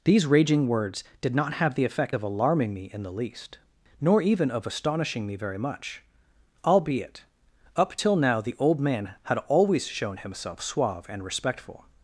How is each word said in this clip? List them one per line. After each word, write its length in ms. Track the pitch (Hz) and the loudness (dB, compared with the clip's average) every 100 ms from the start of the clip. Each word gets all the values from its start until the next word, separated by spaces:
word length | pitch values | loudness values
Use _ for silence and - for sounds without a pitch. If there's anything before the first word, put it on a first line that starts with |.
These 220 | - 214 | 4 4
raging 420 | 151 147 151 147 131 | 6 4 6 2 2
words 360 | 113 104 - - _ | 0 -2 -8 -16 _
did 140 | 131 | -2
not 180 | 123 147 | -2 -2
have 220 | 151 160 | 0 0
the 100 | 127 | 0
effect 320 | 123 - 139 | -2 0 -2
of 80 | 120 | -2
alarming 520 | 104 101 127 165 110 | -4 0 2 2 0
me 160 | 98 95 | -4 -10
in 100 | 104 | -10
the 80 | 95 | -8
least, 460 | 95 120 - - - _ _ _ _ | -6 -6 -8 -18 -20 _ _ _ _
nor 220 | 151 214 | 4 4
even 300 | 175 214 139 | 4 2 2
of 160 | 117 104 | 0 -4
astonishing 580 | - 156 160 156 123 | -4 -2 -2 -2 -4
me 100 | 104 | -6
very 220 | 98 104 95 | -6 -6 -6
much, 460 | 135 110 - - _ _ _ _ _ _ | -6 -8 -12 -14 _ _ _ _ _ _
albeit 600 | 165 190 156 127 87 - _ _ _ _ _ | 4 4 4 -4 -4 -16 _ _ _ _ _
up 220 | - 190 | 0 0
till 220 | - 208 196 | 0 2 4
now 240 | 135 113 | 4 2
the 140 | 110 - | -2 0
old 200 | 143 156 | 2 2
man 340 | 143 120 98 - | 0 -2 -6 -12
had 140 | - 113 - | -4 -4 2
always 380 | 147 202 160 - | 4 4 2 -2
shown 300 | - 110 95 | -6 -6 -6
himself 440 | 101 95 92 82 | -10 -10 -10 -8
suave 460 | - - 117 87 - | -6 -2 -2 -4 -10
and 140 | 98 | -10
respectful. 600 | 92 - 131 - - - _ _ | -8 -4 -4 -6 -14 -20 _ _